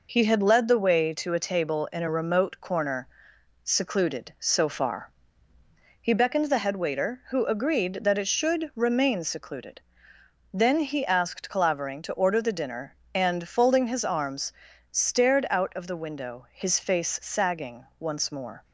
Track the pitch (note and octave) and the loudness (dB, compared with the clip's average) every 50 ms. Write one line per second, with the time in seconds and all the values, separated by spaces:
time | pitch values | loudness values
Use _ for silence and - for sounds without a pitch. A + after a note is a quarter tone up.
0 | _ - - A#3 A3+ G#3+ A3+ G#3 G3 G3 A3 A#3+ A#3 A3+ B3 A3+ F#3+ F#3+ F3 E3 | _ 0 2 2 4 4 4 4 6 6 6 4 6 4 2 4 4 4 4 4
1 | D#3+ D#3+ D#3+ - - F3+ E3+ E3+ - - F3+ F3 D#3+ D3+ D#3 D3+ D3+ - - E3+ | 4 2 -2 -4 -4 -2 -2 -2 -2 0 0 0 0 0 0 -2 -2 -4 -4 -4
2 | E3+ E3 D#3+ E3 E3 E3 F3 F#3 F#3+ - - _ - - F#3 E3 D3+ C#3+ C3+ B2+ | -2 -2 -2 -2 0 2 2 2 2 0 -4 _ -8 -4 -2 -2 0 -2 -4 -6
3 | C3 - _ _ - - _ _ _ _ _ _ _ - - - F#3+ - - G3+ | -8 -12 _ _ -20 -20 _ _ _ _ _ _ _ -4 -2 -2 -2 -2 0 0
4 | F3+ D#3+ D3+ A#2+ - - - _ - - - - D#3+ D3 - - C#3 A#2+ G#2 F#2 | 0 0 0 -6 -8 -12 -16 _ -4 -2 2 2 0 0 0 -2 -2 -2 -2 -6
5 | - - _ _ _ _ _ _ _ _ _ _ _ _ _ _ _ _ _ _ | -10 -16 _ _ _ _ _ _ _ _ _ _ _ _ _ _ _ _ _ _
6 | _ A#3 A#3 G3 A#3+ B3 - D4+ D4+ C#4+ C#4+ A3 G#3 G3+ G3+ F#3+ F3 D3+ C3+ C3+ | _ 0 4 4 2 2 2 0 2 2 0 0 0 -2 -2 0 -2 -2 0 0
7 | D3+ G#3 B3 B3+ _ - - C4 - - A3 G#3 A#3+ D#4 E4 B3 F3+ F3+ F#3 - | -2 -2 -4 -8 _ -4 -2 0 0 0 0 0 0 0 0 0 0 -2 -4 0
8 | - G3+ G3+ G#3 G3 - - - - D#4+ E4+ E4 D#4+ D4 _ A3 A#3 A#3+ A#3+ B3 | 2 2 2 2 0 -2 -2 -2 0 0 0 0 -4 -6 _ 0 0 2 2 2
9 | C4+ C#4 A#3 F3+ D#3+ - - D3+ - - D3+ B2+ - - - - _ _ _ _ | 2 2 0 0 -4 -6 -8 -8 -8 -8 -10 -10 -10 -12 -18 -20 _ _ _ _
10 | _ - - - - _ _ _ _ _ - F#3 A3 B3 C#4 E4 D4+ C4+ C#4+ D4 | _ -20 -20 -20 -20 _ _ _ _ _ 0 2 4 4 4 2 0 -2 -2 -4
11 | C4 - F#3 F3+ F3 E3+ - - - - - D3+ F3 E3 D3+ C#3 C#3+ C#3 C3+ D3 | 0 2 2 2 2 0 -6 -12 -14 -6 0 2 2 2 2 0 -4 -6 -8 -8
12 | E3 - - - F#3+ F#3+ G3 A3+ A3 A#3 G3+ E3 D3+ B2+ A#2+ A#2+ C3+ - _ _ | -8 -8 -2 2 2 4 4 2 0 0 -2 -2 -4 -4 -6 -8 -10 -12 _ _
13 | _ _ - F#3+ F#3 F3+ F3 F3 E3+ - - - A#3+ B3+ B3+ C4 B3+ A3+ B3 B3 | _ _ 0 2 2 2 2 0 -6 -2 2 4 4 6 6 4 2 2 -2 -4
14 | A3+ - F3+ D#3 C#3+ C#3 C3+ C#3 - - _ - - - - _ _ _ - - | -2 -2 -2 -2 -2 -4 -4 -8 -10 -10 _ -16 -20 -20 -20 _ _ _ -4 -2
15 | - - - B3 A#3+ B3+ C4+ C#4 C4 - - F#3 F#3+ - - F3 F3 F3 F3+ E3 | -2 0 2 4 4 4 4 2 2 0 0 0 0 -2 -4 -10 -6 -6 -6 -6
16 | D#3+ D#3 D#3 C#3 C3 B2 A#2+ B2+ - _ _ - - F#3 - - - - F#3+ F3 | -6 -8 -8 -8 -8 -10 -10 -12 -16 _ _ -6 -2 -2 -2 -2 0 0 0 0
17 | E3 - - - - - - - G3 F3+ F3 D#3+ D3 B2 A#2+ A#2+ B2+ _ _ _ | 0 -2 -6 -6 -8 -6 -2 0 0 0 0 -4 -8 -10 -10 -14 -20 _ _ _
18 | D#3+ D#3+ D3+ C#3+ - - D3 C#3 B2+ A2+ F#2 F2+ _ _ | -6 -6 -4 -4 -6 -6 -6 -8 -8 -10 -12 -14 _ _